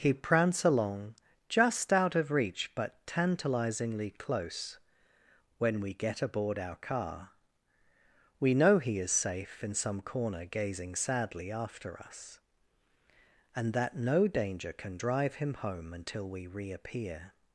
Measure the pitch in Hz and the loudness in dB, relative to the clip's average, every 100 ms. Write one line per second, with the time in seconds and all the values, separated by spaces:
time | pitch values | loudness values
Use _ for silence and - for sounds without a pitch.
0 | 147 135 - 165 175 175 175 127 104 101 | 2 2 4 6 6 4 4 6 4 -2
1 | 104 110 _ _ _ - 240 - - 190 | -8 -12 _ _ _ 4 4 4 4 4
2 | 185 170 147 147 101 - - - 107 _ | 6 2 4 2 2 -2 -6 -4 -4 _
3 | - - 175 175 143 123 117 110 117 107 | -4 2 2 2 2 2 2 0 -2 -2
4 | 104 - - 120 85 - - - _ _ | -4 -6 -2 -2 -2 -8 -10 -12 _ _
5 | _ _ _ _ _ _ 117 107 98 95 | _ _ _ _ _ _ 0 2 -4 -2
6 | 110 107 131 107 104 101 90 82 - 131 | -4 -2 -2 0 -2 -2 -6 -8 -4 -4
7 | 87 82 95 _ _ _ _ _ _ _ | -4 -8 -12 _ _ _ _ _ _ _
8 | _ _ _ _ 135 127 165 202 117 101 | _ _ _ _ 2 6 8 6 4 -2
9 | 90 - 104 90 98 - 107 101 113 98 | 0 0 0 -4 -8 -8 -6 -4 -4 -4
10 | - 131 117 87 87 110 101 92 90 90 | -4 -4 -2 -4 -6 -4 -4 -4 -8 -6
11 | - 127 110 85 92 110 113 - 95 85 | -2 -2 -2 -6 -6 -6 -6 -8 -12 -12
12 | - - - - _ _ _ _ _ _ | -16 -16 -18 -20 _ _ _ _ _ _
13 | _ _ _ _ _ - 113 117 123 151 | _ _ _ _ _ -4 0 0 -2 -2
14 | 120 160 208 139 101 90 87 - 101 90 | 2 4 4 2 -2 -4 -8 -8 -10 -4
15 | 120 131 143 - 147 123 107 90 82 87 | -2 0 -2 -2 -6 -4 -6 -6 -8 -10
16 | 85 110 95 95 90 98 98 90 - 123 | -8 -8 -6 -8 -8 -8 -8 -8 -8 -6
17 | 104 80 92 _ _ | -6 -8 -14 _ _